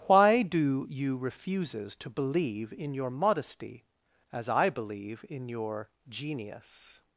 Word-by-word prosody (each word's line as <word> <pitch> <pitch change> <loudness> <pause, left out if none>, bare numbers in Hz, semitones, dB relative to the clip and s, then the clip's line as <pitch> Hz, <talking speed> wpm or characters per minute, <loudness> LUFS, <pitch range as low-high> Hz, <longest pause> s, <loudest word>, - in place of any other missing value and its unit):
Why 205 +4 +10
do 150 - +1
you 135 -1 -2
refuses 130 - -4
to - - -10
believe 135 -5 -1
in 145 -3 -6
your 135 -1 -3
modesty, 195 +12 -1 0.5
as - - -5
I - - +5
believe 105 - -8
in 130 -5 -9
your... 110 -2 -5 0.2
genius. 125 -2 -9
135 Hz, 125 wpm, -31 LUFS, 110-160 Hz, 0.5 s, Why